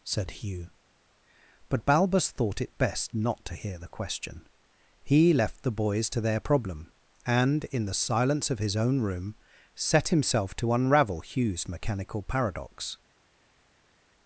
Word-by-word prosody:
said 100 -5 -3
Hugh. 90 -4 -9 1.0
But 110 - -2
Balbus 185 +6 +4
thought 110 -7 -2
it - - -7
best - - 0
not 115 +1 -2
to 90 -1 -8
hear 95 -1 -8
the 85 - -13
question. - - -7 0.5
He 160 +5 +6
left 140 - 0
the 130 - 0
boys 110 0 0
to 120 - -2
their 110 0 +1
problem, 95 - -1 0.3
and, 130 +5 +3
in 125 -6 -3
the 95 - -5
silence 125 +8 +2
of 135 -6 -2
his 105 0 -1
own 125 +5 +2
room, 100 0 -4 0.4
set 155 -2 +3
himself 120 - +2
to 115 0 0
unravel 130 - +4
Hugh's 100 -5 -2
mechanical 100 +3 -6
paradox. 125 -2 -4
110 Hz, 145 wpm, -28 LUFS, 100-130 Hz, 1.0 s, He